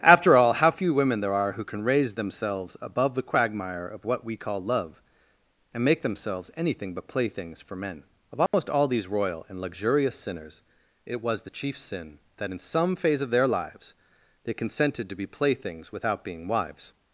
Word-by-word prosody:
After 175 Hz, +1 st, +11 dB
all 120 Hz, -2 st, +8 dB
how 160 Hz, +5 st, +6 dB
few 175 Hz, -3 st, 0 dB
women 135 Hz, -5 st, +3 dB
there 100 Hz, -1 st, -1 dB
are 100 Hz, 0 st, +2 dB
who 110 Hz, +3 st, -7 dB
can 105 Hz, 0 st, -8 dB
raise 130 Hz, -1 st, +3 dB
themselves 100 Hz, -3 st, -4 dB
above 130 Hz, +2 st, 0 dB
the 130 Hz, -, -1 dB
quagmire 95 Hz, -8 st, 0 dB
of 105 Hz, +2 st, -14 dB
what 125 Hz, -1 st, -2 dB
we 115 Hz, -1 st, -6 dB
call 100 Hz, -3 st, -5 dB
love, -, -, -2 dB, 0.7 s
and 120 Hz, +1 st, -2 dB
make 155 Hz, +4 st, +5 dB
themselves 100 Hz, -3 st, -5 dB
anything 140 Hz, -, -3 dB
but -, -, -9 dB
playthings 100 Hz, -, -4 dB
for 95 Hz, -, -12 dB
men. 95 Hz, -6 st, -8 dB, 0.3 s
Of -, -, -9 dB
almost -, -, +2 dB
all 145 Hz, 0 st, +4 dB
these 115 Hz, -7 st, -1 dB
royal 95 Hz, -5 st, -2 dB
and 95 Hz, -1 st, -10 dB
luxurious 110 Hz, -, +1 dB
sinners 80 Hz, -6 st, -9 dB, 0.4 s
it 120 Hz, 0 st, -6 dB
was 115 Hz, -2 st, -2 dB
the -, -, -14 dB
chief 140 Hz, -1 st, -5 dB
sin 85 Hz, -, -8 dB, 0.2 s
that 100 Hz, -2 st, -5 dB
in 90 Hz, -, -7 dB
some 170 Hz, -, 0 dB
phase 155 Hz, -5 st, +2 dB
of 140 Hz, -3 st, -3 dB
their 125 Hz, +2 st, +5 dB
lives -, -, -3 dB, 0.5 s
they -, -, -4 dB
consented 115 Hz, -2 st, -1 dB
to 100 Hz, -, -8 dB
be 100 Hz, -, -5 dB
playthings 130 Hz, -, -2 dB
without -, -, -2 dB
being 85 Hz, 0 st, -10 dB
wives. 95 Hz, -10 st, -3 dB
110 Hz, 195 wpm, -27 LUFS, 95-135 Hz, 0.7 s, After